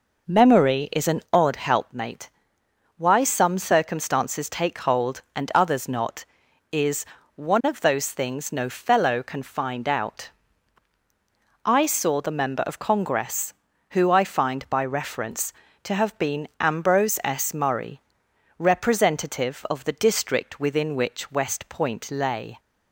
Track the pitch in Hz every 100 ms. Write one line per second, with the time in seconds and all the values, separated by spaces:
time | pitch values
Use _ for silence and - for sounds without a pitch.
0 | _ _ - 190 247 226 135 135 143 156
1 | 160 160 - 180 151 - - 123 - 123
2 | 113 - - _ _ _ _ _ _ _
3 | 170 214 262 - 180 185 - 165 160 160
4 | - 135 - - 147 - 170 - - 123
5 | 123 135 _ - 139 165 180 135 - 123
6 | 113 - - _ _ _ _ 156 147 143
7 | - - _ - 151 208 285 - 160 139
8 | - - 127 131 - 143 127 - - 240
9 | 151 123 - 143 127 - 131 123 123 143
10 | 107 - - _ _ _ _ _ _ _
11 | _ _ _ _ _ _ - 254 302 -
12 | 180 143 151 151 135 131 - - - 214
13 | 165 120 117 - - _ _ _ _ 185
14 | 180 185 196 - 131 131 - 135 135 139
15 | 143 - 110 - - _ _ _ - 196
16 | 214 _ 151 147 151 _ 160 156 165 185
17 | 214 - 147 135 - 151 143 120 117 127
18 | _ _ _ _ _ _ 170 180 233 214
19 | 196 151 151 - 123 - - 147 143 143
20 | 220 - - 127 - - 143 147 156 139
21 | 123 - - 139 131 - - - 147 110
22 | - 139 135 113 113 113 _ _ _